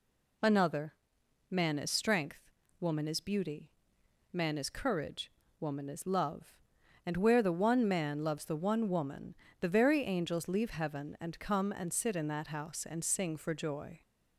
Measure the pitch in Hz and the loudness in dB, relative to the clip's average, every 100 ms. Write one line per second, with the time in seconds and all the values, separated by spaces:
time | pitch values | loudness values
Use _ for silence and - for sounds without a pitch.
0 | _ _ _ _ 220 202 175 147 151 _ | _ _ _ _ 4 6 4 2 -6 _
1 | _ _ _ _ _ 185 165 147 139 - | _ _ _ _ _ 0 2 0 -2 -2
2 | - 202 139 - _ _ _ _ 170 151 | 2 2 0 -10 _ _ _ _ -2 0
3 | 151 160 - 202 165 151 160 _ _ _ | -2 -4 -2 -2 -2 -8 -14 _ _ _
4 | _ _ _ 175 160 151 139 - 277 180 | _ _ _ -2 0 -2 -4 -2 0 0
5 | - - - _ _ _ 156 139 139 147 | -2 -10 -14 _ _ _ -4 -4 -6 -8
6 | 185 190 147 165 - - _ _ _ - | -2 0 0 -4 -16 -20 _ _ _ -10
7 | - 175 220 240 196 170 214 254 214 180 | -4 4 6 6 4 4 4 4 4 2
8 | 147 147 156 147 - 151 185 226 214 180 | 0 0 -2 -2 -4 -2 0 0 2 0
9 | 139 - - - - _ 180 208 262 302 | -2 -6 -14 -16 -20 _ 2 4 6 4
10 | 226 185 170 170 156 190 226 156 156 143 | 2 -2 0 -2 -2 -2 -2 -2 -4 -4
11 | 147 - 170 160 - 202 202 - 175 - | -10 -8 -8 -8 0 0 0 -2 -4 -2
12 | 233 175 151 151 156 151 156 - - 165 | -2 -2 -2 -4 -4 -8 -8 -10 -8 -6
13 | - - 180 156 - 156 160 143 - 170 | -2 -2 -2 -2 -4 -4 -4 -6 -10 -16
14 | _ _ _ | _ _ _